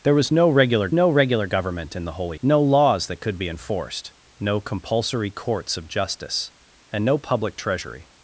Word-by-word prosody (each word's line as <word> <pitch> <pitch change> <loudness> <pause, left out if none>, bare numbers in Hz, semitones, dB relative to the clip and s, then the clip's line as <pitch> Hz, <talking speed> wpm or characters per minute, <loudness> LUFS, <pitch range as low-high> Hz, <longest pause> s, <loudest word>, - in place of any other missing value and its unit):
There 145 +1 +5
was 145 -1 +3
no 170 +2 +6
regular 125 -8 +4
no 175 +2 +5
regular 125 - +3
government 90 -4 -4
in 90 - -7
the 85 +1 -9
holy 85 -4 -6
no 150 +3 +4
laws 145 0 +4
that - - -8
could 110 -5 -4
be 90 -2 -4
enforced, 80 - -7 0.3
no 100 0 0
compulsory 110 +2 -3
courts - - -4
of - - -11
justice, - - -3 0.4
and 105 0 -2
no 140 +4 +3
public 110 -8 -3
treasury. - - -6
110 Hz, 180 wpm, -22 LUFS, 95-140 Hz, 0.4 s, no